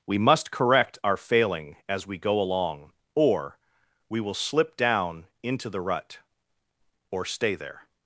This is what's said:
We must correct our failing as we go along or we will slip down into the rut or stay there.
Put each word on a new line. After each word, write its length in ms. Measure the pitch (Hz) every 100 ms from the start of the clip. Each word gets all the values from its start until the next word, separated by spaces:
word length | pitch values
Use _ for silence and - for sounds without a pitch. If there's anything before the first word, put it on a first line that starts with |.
We 120 | - 101
must 340 | 117 160 -
correct 460 | - 123 131 117 -
our 140 | 101 95
failing 600 | - 117 110 85 76 - -
as 200 | 98 95
we 100 | 95
go 220 | 107 104
along 520 | 95 92 87 76 73 _ _
or 420 | 147 147 92 71 - _ _ _ _ _
we 100 | 113
will 140 | 101
slip 420 | 95 - 147 160
down 500 | - 120 107 90 82 85 _
into 260 | 120 127 117
the 120 | 95
rut 380 | 90 82 - - _ _ _ _ _ _ _ _ _
or 140 | 95
stay 300 | 90 - 110
there. 280 | 90 71 - - _